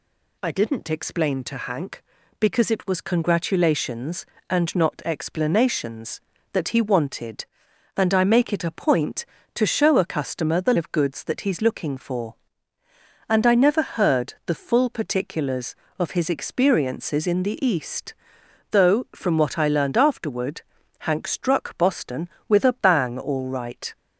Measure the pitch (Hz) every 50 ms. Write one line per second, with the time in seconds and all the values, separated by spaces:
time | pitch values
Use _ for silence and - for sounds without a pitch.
0 | _ _ _ _ _ _ _ _ - 170 - 185 214 - 277 - - - 160 160
1 | - - - 170 160 147 135 135 127 - 143 123 - - 123 131 175 - - -
2 | _ _ _ _ _ _ _ _ 220 208 - - 226 - 226 - - - 185 -
3 | _ - 180 170 156 170 170 170 - - 196 180 175 165 151 - - - 120 117
4 | 123 151 175 - - _ _ _ _ _ 185 180 170 160 - 175 165 151 _ -
5 | - - - - - - _ 160 156 151 170 214 254 247 - - - 113 113 113
6 | 113 - - - _ _ _ _ _ _ - 190 165 - - 233 220 208 208 170
7 | 147 135 - - 117 113 110 - - _ _ _ _ _ _ _ _ _ _ -
8 | 190 180 196 185 185 196 220 240 233 - 214 185 - 165 - - - 214 185 170
9 | 147 - - - - _ _ _ _ _ _ - 220 - - - 285 311 302 226
10 | 170 _ - 160 139 - - - 160 156 160 180 180 - - 170 165 _ - 156
11 | 143 139 - - - - 156 - - 202 180 - 214 220 - - - 147 135 127
12 | - - 131 123 117 110 - _ _ _ _ _ _ _ _ _ _ _ _ _
13 | _ _ _ _ _ - 220 220 214 240 240 233 262 294 - 320 269 - - -
14 | 208 160 135 127 123 - - _ _ - 165 - - - 233 247 254 233 _ -
15 | 202 - - 190 - _ - 165 143 135 131 127 120 - - _ _ _ _ -
16 | 180 - - 180 165 - 170 - - - _ - 254 285 254 170 139 127 135 127
17 | - - - 151 156 175 175 185 180 208 220 - 262 254 208 160 - - - -
18 | _ - - _ _ _ _ _ _ _ _ _ _ _ - 202 185 180 196 240
19 | 262 _ - - - 185 165 156 156 139 - 170 156 151 147 147 143 135 135 220
20 | 277 302 - - - 156 120 123 123 135 170 - _ _ _ _ _ _ _ _
21 | - 165 156 151 - - - - - 247 277 - _ - - - 170 190 180 -
22 | - - 123 139 175 - _ _ _ _ 214 208 - 254 247 _ - 190 170 147
23 | 127 120 120 127 - 151 139 131 131 131 131 127 120 120 120 _ - - - _
24 | _ _ _